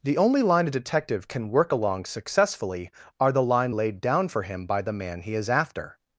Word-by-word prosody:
"The 145 +2 0
only 240 +10 +5
line 175 -6 +4
a - - -2
detective 135 +4 -2
can 115 -6 -7
work 165 +7 +3
along 95 -5 -1
successfully 95 - -1 0.3
are 135 0 +4
the 135 -2 +3
line 125 0 +2
laid 110 -3 -2
down 185 - +1
for 135 - -3
him 90 -1 -9
by 100 +2 -1
the 110 - -5
man 90 -4 -8
he 110 +4 -7
is 110 -1 -3
after." - - -1
120 Hz, 215 wpm, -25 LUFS, 100-155 Hz, 0.3 s, only